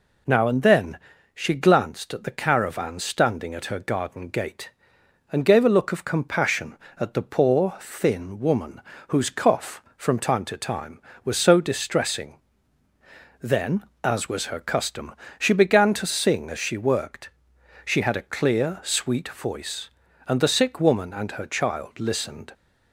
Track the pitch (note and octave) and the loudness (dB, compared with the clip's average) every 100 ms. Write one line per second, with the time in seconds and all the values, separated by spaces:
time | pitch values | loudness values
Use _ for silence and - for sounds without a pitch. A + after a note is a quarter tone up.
0 | _ _ - B2+ A#2 B2+ G#3+ F3 E2+ E2 | _ _ 2 4 4 4 4 4 2 -12
1 | - _ _ - - C#3+ F3+ D#3+ E2 - | -20 _ _ -8 -4 2 4 4 2 -10
2 | - - - - D#3+ C3 F#2+ E2+ E2+ F2 | -12 -10 -10 -4 0 2 0 -4 -8 -8
3 | - - C3 F2+ E2+ E2+ - F#2 - G2+ | -8 0 0 0 -8 -10 -8 -8 -4 -4
4 | F2 F#2 F2 A#2+ F2 - - _ _ _ | -4 -8 -8 -6 -6 -10 -20 _ _ _
5 | _ _ _ D3 C#3+ G#3+ B3 G3+ - F3+ | _ _ _ 0 6 6 6 2 0 -6
6 | - E3 C#3 - D3 - D#2 - - - | -2 -4 -2 -2 0 -2 -6 -16 -20 -8
7 | A#2 B2 - - C3+ C3 F#3+ - - - | -4 -4 -2 2 4 4 0 -6 -18 -2
8 | D#3+ F2+ F2+ G2+ C#3 B2+ D#2 C2 - - | -2 -2 -8 -4 0 0 -2 -16 -20 -20
9 | - C#3+ B2 - A#3 - - - _ _ | -4 -2 -2 2 2 2 -6 -16 _ _
10 | - B2 - A#2+ F#2 - - F#2+ D#2 D#2+ | -2 0 0 -2 -2 -8 -6 -8 -8 -18
11 | - - - - - F3 E3 B2+ - D3+ | -20 -10 -6 2 6 6 4 -6 -2 -2
12 | B2 - D2 - _ _ _ _ _ _ | -2 -6 -10 -18 _ _ _ _ _ _
13 | _ - - _ A#2+ A#2+ F2+ F#3+ - _ | _ -20 -20 _ -2 -2 0 -4 -6 _
14 | B2+ A2+ - G2+ - E2+ - B2+ - - | -2 -2 -2 -6 -6 -8 -4 -4 -4 -8
15 | C#2+ - - - - G3 F#3+ G#3 G#3 G#3 | -14 -16 -20 -4 2 4 6 6 6 2
16 | F#3 - G3+ A2+ D2+ D#2+ - G#2+ B2 A#2+ | -2 0 2 0 -2 -8 -6 -2 0 0
17 | D#2 - - _ _ _ _ - - - | -2 -16 -20 _ _ _ _ -18 -4 0
18 | A#2 G2 - - C#3+ A2+ C#3+ F#3+ - - | 0 -2 -6 0 2 2 0 -4 -6 -4
19 | - B2 - - A#2 D2 - - - _ | -2 -4 -4 -10 -8 -8 -10 -12 -14 _
20 | _ _ - C3 D3 - B3+ - E3 A2 | _ _ -4 0 2 2 -2 2 2 2
21 | F2+ G2+ G#2 - F#2+ - B2+ D#2+ - - | -2 -6 -8 -8 -8 -2 -2 -2 -10 -6
22 | A2+ A2 - D2+ E2 - _ _ _ | -4 -4 -6 -12 -18 -20 _ _ _